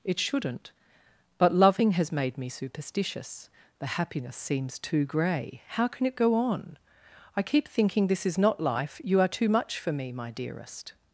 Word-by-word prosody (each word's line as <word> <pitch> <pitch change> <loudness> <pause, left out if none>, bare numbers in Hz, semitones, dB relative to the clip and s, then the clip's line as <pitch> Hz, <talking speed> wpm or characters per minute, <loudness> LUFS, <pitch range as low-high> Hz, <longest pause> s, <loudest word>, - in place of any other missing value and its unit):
It 185 -2 -2
shouldn't, 280 -1 -2 0.7
but 180 -1 +6
loving 195 +4 +7
has 175 -4 0
made 135 -5 -2
me 130 -2 -6
superstitious: 150 +9 -6 0.3
the - - -7
happiness 150 -7 -4
seems 135 -2 -4
too 150 -2 0
grey; 150 -4 -2
how 230 +2 0
can 255 +1 -3
it 260 0 -2
go 230 -1 +4
on? 215 -8 -1 0.6
I 200 - +2
keep 295 +9 +1
thinking 210 -3 +2
this 190 -1 0
is 185 0 -1
not 210 0 +4
life: 140 -1 -2
you 190 0 +4
are 185 - +5
too 230 +5 0
much 225 +3 +1
for 170 - -3
me, 130 -4 -5
my 120 -1 -8
dearest! 60 - -10
180 Hz, 180 wpm, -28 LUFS, 135-210 Hz, 0.7 s, loving